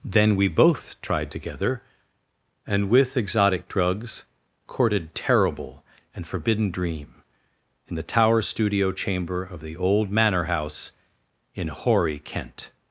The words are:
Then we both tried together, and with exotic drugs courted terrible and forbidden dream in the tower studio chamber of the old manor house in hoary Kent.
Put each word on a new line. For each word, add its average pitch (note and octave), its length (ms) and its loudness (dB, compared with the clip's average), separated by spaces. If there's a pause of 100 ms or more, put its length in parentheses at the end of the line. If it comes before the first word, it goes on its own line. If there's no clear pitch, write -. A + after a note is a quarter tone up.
Then G#2+ 320 4
we G2 120 4
both A#2+ 540 2
tried D2+ 280 -2
together, F#2 540 -4 (800)
and G2+ 240 0
with B2 260 4
exotic G2 520 2
drugs G2 560 -2 (420)
courted G2+ 480 0
terrible D2 720 0 (320)
and F2+ 100 -6
forbidden G#2 460 -2
dream E2 500 -6 (680)
in E2+ 80 -6
the D#2+ 80 -4
tower A2+ 380 2
studio G2 500 0
chamber F#2 520 -4
of F2+ 180 -10
the D#2+ 140 -10
old G2 340 2
manor G2 360 2
house D#2 460 -4 (600)
in F2 140 -4
hoary E2 520 0
Kent. - 520 -10 (180)